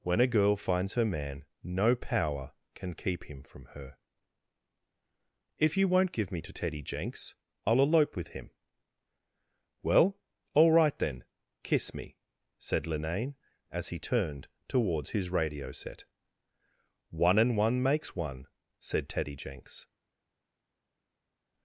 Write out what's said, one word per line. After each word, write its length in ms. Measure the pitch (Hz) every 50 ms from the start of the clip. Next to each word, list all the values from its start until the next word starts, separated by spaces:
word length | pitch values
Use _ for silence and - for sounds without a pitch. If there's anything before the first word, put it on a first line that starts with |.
| _
"When 160 | 90 87 104
a 80 | 127
girl 280 | 131 113 107 101 101 101
finds 400 | 98 - - 90 90 95 92 -
her 100 | 123 113
man, 400 | 110 90 76 71 71 69 73 - _ _ _
no 340 | - 92 90 92 101 117 127
power 580 | 123 - - 127 107 85 76 71 69 67 73 _ _ _ _ _
can 220 | - - 90 85
keep 300 | - - 95 90 - -
him 180 | - 73 67 69
from 220 | - - 73 67 - -
her. 220 | 73 69 65 65 _ _ _ _ _ _ _ _ _ _ _ _ _ _ _ _ _ _ _ _ _ _ _ _ _ _ _ _ _ _ _ _
If 200 | _ 156 156 -
you 100 | 185 190
won't 240 | 180 180 185 190 180
give 200 | - 117 101 -
me 100 | 95 82
to 120 | 78 -
Teddy 300 | - - - 82 76 76
Jenks, 540 | 71 - 69 73 85 120 - - - - - _ _ _ _ _ _
I'll 160 | 104 117 131
elope 340 | 139 151 165 160 151 - -
with 140 | 90 82 -
him." 220 | - 67 60 - _ _ _ _ _ _ _ _ _ _ _ _ _ _ _ _ _ _ _ _ _ _ _ _ _ _ -
"Well, 380 | 80 87 117 165 202 - _ _ _ _ _ _ _ _
all 180 | 147 165 165
right 260 | 160 165 160 151 -
then. 280 | - - 76 65 64 - _ _ _ _ _ _ _ _
Kiss 300 | - 151 131 - - -
me," 240 | 73 - - _ _ _ _ _ _ _ _ _
said 300 | _ - - - 82 78
Linane 480 | 82 80 78 76 80 85 98 120 143 139 _ _ _ _ _ _ _
as 180 | 76 87 85 -
he 100 | 90 82
turned 480 | - - 131 117 95 78 73 69 - _ _ _ _ -
towards 400 | - 127 117 95 82 76 69 -
his 200 | - 104 92 87
radio 440 | 90 87 80 76 73 71 67 65 69
set. 320 | - - - 57 - - _ _ _ _ _ _ _ _ _ _ _ _ _ _ _ _ _ _ _ _ _
"One 300 | - 80 82 87 95 107
and 180 | 117 123 117
one 260 | 104 107 113 123 127 127
makes 320 | 131 147 151 - - -
one," 320 | 92 82 71 67 65 65 _ _ _ _ _ _ _
said 300 | - - - 78 73 -
Teddy 260 | - 82 76 71 71
Jenks. 540 | 69 - 71 67 65 - - - - - _ _ _ _ _ _ _ _ _ _ _ _ _ _ _ _ _ _ _ _ _ _ _ _ _ _ _ _ _ _ _ _ _ _ _